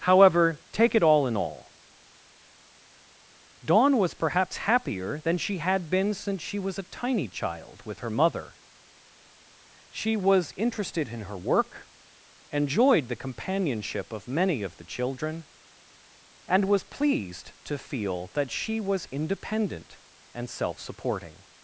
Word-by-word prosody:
However, 175 Hz, -4 st, +7 dB
take 230 Hz, +2 st, +4 dB
it 225 Hz, -, +5 dB
all 155 Hz, -4 st, +6 dB
in 115 Hz, -3 st, -1 dB
all, -, -, -5 dB, 1.9 s
Dawn 250 Hz, -, +6 dB
was 185 Hz, -5 st, +2 dB
perhaps 180 Hz, +4 st, -1 dB
happier 155 Hz, -, 0 dB
than 170 Hz, +1 st, +2 dB
she 195 Hz, +1 st, -2 dB
had 180 Hz, 0 st, 0 dB
been 195 Hz, +3 st, +2 dB
since 200 Hz, -2 st, -4 dB
she 205 Hz, +5 st, -5 dB
was 195 Hz, -1 st, -4 dB
a 195 Hz, -, -8 dB
tiny 245 Hz, +1 st, -1 dB
child -, -, -7 dB
with -, -, -9 dB
her -, -, -5 dB
mother. -, -, 0 dB, 1.3 s
She 220 Hz, 0 st, -1 dB
was 190 Hz, -4 st, +3 dB
interested 205 Hz, -, -2 dB
in 115 Hz, -1 st, -8 dB
her 100 Hz, -1 st, -9 dB
work, 90 Hz, -, 0 dB, 0.6 s
enjoyed 145 Hz, -, +4 dB
the 125 Hz, -1 st, -6 dB
companionship 135 Hz, -, -3 dB
of 110 Hz, +1 st, -9 dB
many 160 Hz, -, +1 dB
of 95 Hz, 0 st, -7 dB
the -, -, -16 dB
children, 145 Hz, +6 st, -5 dB, 1.0 s
and 190 Hz, +2 st, +4 dB
was 200 Hz, -1 st, +3 dB
pleased 100 Hz, -, -2 dB
to 145 Hz, -, -4 dB
feel 95 Hz, -10 st, -5 dB
that 145 Hz, -3 st, -1 dB
she 220 Hz, 0 st, -2 dB
was 195 Hz, -3 st, -2 dB
independent 165 Hz, -, -4 dB, 0.3 s
and 120 Hz, 0 st, -7 dB
self -, -, -4 dB
supporting. -, -, -6 dB
170 Hz, 135 wpm, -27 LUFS, 130-200 Hz, 1.9 s, However